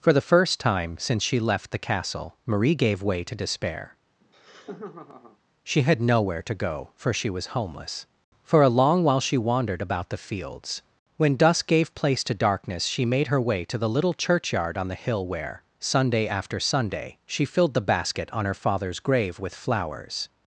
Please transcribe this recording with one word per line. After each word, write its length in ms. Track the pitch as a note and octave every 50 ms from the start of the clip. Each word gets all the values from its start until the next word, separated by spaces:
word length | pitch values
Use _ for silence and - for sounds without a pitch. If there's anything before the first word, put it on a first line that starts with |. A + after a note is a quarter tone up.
For 120 | - E3+ D3
the 140 | C#3 -
first 320 | - F3 F3 F#3 F3 - -
time 360 | - B2 G2+ F2+ E2+ E2+ E2+
since 240 | F2 - - B2 G#2
she 180 | - - - A#2+
left 300 | A2+ A2+ G2+ F#2 - -
the 160 | - A2 -
Castle, 500 | - A2 F#2+ - - - D#2+ D#2 - _ _ _
Marie 260 | - G#2+ G2+ A2 C#3+ E3+
gave 300 | - C3 A2 G#2 F#2 G2
way 200 | G2+ F#2 F2 F2
to 180 | - A2+ G2+
despair; 560 | F#2+ - - - - F#2+ F#2+ - G2+ - - _ _ _ _ _ _ _ _ _ _ - - - - - G4+ - - F3+ D3+ - D3 - C#3 - A#2+ A2+ _ _ _ _ _ _ _
she 180 | - - D#3+
had 180 | B2+ D3 E3 A2+
nowhere 400 | A#2 A#2+ A#2+ A2+ G#2 G2 E2+ E2
to 140 | - - A2
go, 360 | F#2 G#2 F2+ D#2 C#2+ B1+ - _
for 180 | _ - C3
she 160 | A2 - - A2+
was 280 | F#2 F#2 - - -
homeless. 500 | B2+ A2 F2 D2+ - D#2+ - - - - _ _ _ _ _ _ _ _
For 180 | - - D#3
a 120 | C#3+ C3 A#2
long 280 | B2 C3 C#3+ E3+ F#3
while 160 | E3+ D3 C3 C3+
she 300 | - - D3 B2+ G#2+ A#2
wandered 340 | A#2+ C3 B2+ G2+ F#2 E2+
about 280 | G2+ F2+ G2+ F2 F2 _
the 140 | - - -
fields. 580 | - A2+ F#2+ E2 C#2 B1+ - - - - - _ _ _ _ _ _ _
When 180 | - D#3 D3 C#3
dusk 320 | A#2 D#3+ D#3+ E3+ - -
gave 300 | - E3+ D#3+ D#3+ - _
place 260 | - - D3 C3+ - -
to 240 | - B2 F#2+ A#2+ G#2
darkness 360 | G2 F2+ - - F#2+ E2+ -
she 200 | - - - B2+
made 220 | A#2 B2+ C3+ D3
her 140 | A#2+ C#3+ C3+
way 240 | A#2+ A#2+ G#2+ F2+ F2
to 140 | - - G#2+
the 120 | A2 A2
little 240 | A2 C#3 E3+ F3+ E3
churchyard 640 | - - - F3 E3+ - - - G2 E2+ E2+ E2 F#2+
on 80 | F#2
the 160 | F#2 F#2 -
hill 240 | - B2+ A#2 G2+ F#2
where, 380 | F2+ F#2 E2 D2+ C2 - - _ _ _ _
Sunday 480 | - - - C#3 C3 B2+ A#2 A2+ A2 F#2
after 320 | G#2 G2 - - - F#2
Sunday, 580 | - - - C#3 A#2+ G2 F#2 D#2 - - - _ _
she 180 | - - - D3
filled 300 | - - F3+ F3 D3+ A#2+
the 160 | B2+ G2+ G#2+
basket 420 | G#2 F2 E2 - - - E2+ -
on 120 | - A2+ G#2
her 100 | G2 F#2+
father's 460 | - - A#2 G2 F#2+ G2 F#2 F2 -
grave 400 | _ - C3+ B2+ G#2+ F2+ E2+ -
with 120 | F#2+ F2+
flowers. 760 | - - - C3 A#2+ G#2 F2+ D#2 D2 - G1+ - - - - - _ _ _ _